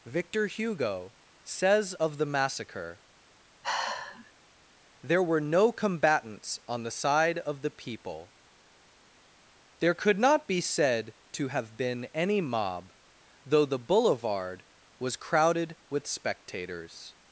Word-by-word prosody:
Victor 175 Hz, -, -1 dB
Hugo 180 Hz, -, -4 dB, 0.3 s
says 195 Hz, +1 st, +3 dB
of 160 Hz, -3 st, -1 dB
the 155 Hz, +1 st, 0 dB
massacre: 135 Hz, -11 st, -3 dB, 2.0 s
"There 175 Hz, +3 st, +3 dB
were 165 Hz, -2 st, +2 dB
no 175 Hz, +10 st, +5 dB
combatants 155 Hz, -, +1 dB
on 120 Hz, 0 st, -5 dB
the 115 Hz, -, -6 dB
side 160 Hz, +6 st, +3 dB
of 145 Hz, -4 st, -6 dB
the 150 Hz, +1 st, -3 dB
people. 90 Hz, -8 st, -12 dB, 1.5 s
There 170 Hz, +1 st, +4 dB
could 205 Hz, +3 st, +3 dB
not 295 Hz, +5 st, +5 dB
be 185 Hz, -2 st, +1 dB
said 115 Hz, -9 st, +1 dB, 0.2 s
to 145 Hz, -, -3 dB
have 115 Hz, -5 st, -5 dB
been 125 Hz, -1 st, -3 dB
any 195 Hz, +6 st, +1 dB
mob, 95 Hz, -, -3 dB, 0.5 s
though 150 Hz, +2 st, +5 dB
the 135 Hz, -2 st, -3 dB
Boulevard 115 Hz, -, +1 dB, 0.3 s
was 125 Hz, -1 st, -2 dB
crowded 165 Hz, +1 st, +2 dB
with 145 Hz, 0 st, -3 dB
spectators. 85 Hz, -2 st, -7 dB
150 Hz, 115 wpm, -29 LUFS, 115-175 Hz, 2.0 s, no